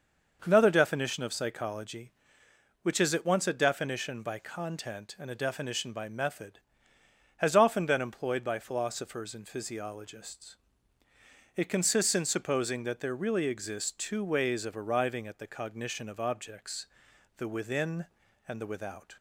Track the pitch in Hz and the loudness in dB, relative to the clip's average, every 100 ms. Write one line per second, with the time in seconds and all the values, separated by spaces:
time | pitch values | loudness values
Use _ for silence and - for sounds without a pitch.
0 | _ _ _ _ - 208 220 165 147 147 | _ _ _ _ 6 8 8 8 6 4
1 | 135 - 120 - 120 - 110 107 107 117 | -2 -2 -4 -2 -4 -2 -6 -6 -10 -12
2 | 120 _ _ _ - _ _ _ 165 160 | -14 _ _ _ -20 _ _ _ -2 2
3 | 170 160 175 185 185 135 143 139 143 127 | 2 2 2 2 2 4 4 4 -2 -2
4 | - 120 113 110 - - 170 165 123 101 | -4 -6 -6 -8 -8 -8 -6 -6 -8 -8
5 | 104 - 139 120 135 131 131 120 127 110 | -12 -12 -10 -2 -2 -2 -4 -4 -6 -8
6 | 107 110 143 - 101 - _ _ _ _ | -8 -2 -2 -4 -16 -16 _ _ _ _
7 | _ _ _ _ 165 185 226 208 160 139 | _ _ _ _ 6 8 8 6 2 2
8 | 123 - 131 127 120 113 - 127 120 - | 2 -2 0 0 0 -4 -2 -2 -2 -4
9 | 120 120 107 117 104 127 107 113 104 104 | -8 -8 -10 -12 -10 -8 -6 -8 -8 -10
10 | 104 110 - - - - _ _ _ _ | -14 -14 -16 -16 -20 -20 _ _ _ _
11 | _ _ - - _ - 170 196 180 220 | _ _ -20 -20 _ -4 0 2 4 4
12 | - 185 156 175 - 131 117 123 120 120 | 4 2 2 -2 2 0 2 -2 -4 -4
13 | 135 127 208 214 147 113 104 104 - - | -4 -2 0 0 0 -2 -6 -4 -6 -6
14 | - 214 196 147 127 120 110 107 104 120 | -4 -4 0 2 2 0 -2 -6 2 2
15 | 127 120 107 104 113 - 113 110 120 - | 2 0 -8 -12 -14 -8 -8 -6 -6 -6
16 | 110 104 117 117 - 107 - - - _ | -8 -4 -2 -2 -8 -14 -10 -10 -12 _
17 | - _ _ - 117 113 110 135 160 165 | -20 _ _ -8 -4 -4 -2 -2 -2 -4
18 | 170 _ _ _ - 113 107 104 104 90 | -8 _ _ _ -10 -8 -6 -6 -8 -10
19 | - - | -18 -20